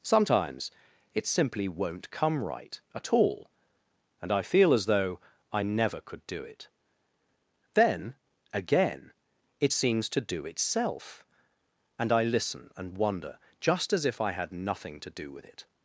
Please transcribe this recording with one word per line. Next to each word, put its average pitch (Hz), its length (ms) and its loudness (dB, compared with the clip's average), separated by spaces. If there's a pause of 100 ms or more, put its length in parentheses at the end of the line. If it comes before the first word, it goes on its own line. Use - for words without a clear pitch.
Sometimes, 98 680 2 (420)
it - 140 -2
simply 113 400 0
won't 87 440 -4
come 156 320 0
right, 67 360 -8 (140)
at - 180 -6
all, 185 380 2 (720)
and 90 100 -4
I 101 100 4
feel 180 320 6
as 107 120 2
though 98 340 0 (320)
I 104 120 -2
never 104 400 0
could - 260 -14
do 80 160 -8
it. - 240 -16 (1040)
Then, 117 400 4 (400)
again, 101 580 0 (480)
it 139 140 2
seems 113 380 0
to - 100 0
do 87 260 -6
itself; - 760 -4 (760)
and 113 140 0
I 113 120 4
listen - 520 -2
and 92 220 -10
wonder 98 400 -2 (220)
just 175 320 0
as 170 120 0
if 131 160 -2
I 104 120 0
had 87 200 -6
nothing 90 480 -6
to - 100 -12
do 73 220 -10
with 67 140 -16
it." - 220 -20 (180)